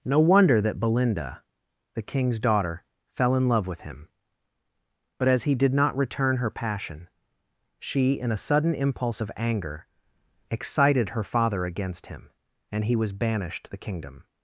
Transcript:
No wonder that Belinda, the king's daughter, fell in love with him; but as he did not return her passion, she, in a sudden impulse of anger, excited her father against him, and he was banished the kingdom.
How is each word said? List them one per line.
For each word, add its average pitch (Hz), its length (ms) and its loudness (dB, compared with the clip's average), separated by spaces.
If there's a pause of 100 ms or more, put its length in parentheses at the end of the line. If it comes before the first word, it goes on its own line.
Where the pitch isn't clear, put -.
No 135 160 2
wonder 160 420 6
that 104 180 -2
Belinda, 113 640 0 (500)
the 110 80 -6
king's 127 380 -2
daughter, 101 440 0 (280)
fell 127 240 2
in 131 120 2
love 110 200 2
with 87 140 -6
him; 73 280 -14 (1080)
but 127 100 0
as 127 160 2
he 143 100 2
did 131 200 2
not 143 220 0
return 135 420 0
her 123 120 -2
passion, 95 580 -6 (720)
she, 135 400 0
in 120 120 -2
a 107 60 0
sudden 151 360 0
impulse 127 480 -2
of 104 160 -4
anger, 92 520 -4 (640)
excited 139 600 2
her 110 140 -4
father 107 420 0
against 90 400 -6
him, 76 240 -14 (420)
and 107 140 -2
he 117 100 2
was 110 160 0
banished 101 580 -4
the - 80 -12
kingdom. 73 460 -8 (200)